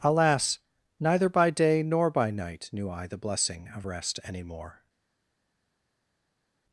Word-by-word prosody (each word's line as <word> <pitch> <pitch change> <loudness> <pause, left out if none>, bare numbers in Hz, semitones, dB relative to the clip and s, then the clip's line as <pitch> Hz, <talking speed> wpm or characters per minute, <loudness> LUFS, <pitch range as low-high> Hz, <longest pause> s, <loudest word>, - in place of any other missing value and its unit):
Alas! 150 -2 +4 0.4
neither 180 +4 +3
by 175 -1 +5
day 155 -1 +3
nor 165 +1 +1
by 120 -6 +1
night 90 -6 -9
knew 100 -2 -6
I 90 0 -9
the 100 - -11
blessing 95 -2 -2
of 100 -2 -11
rest 90 -3 -5
any 90 -1 -10
more! 85 -1 -15
110 Hz, 135 wpm, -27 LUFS, -, 0.4 s, by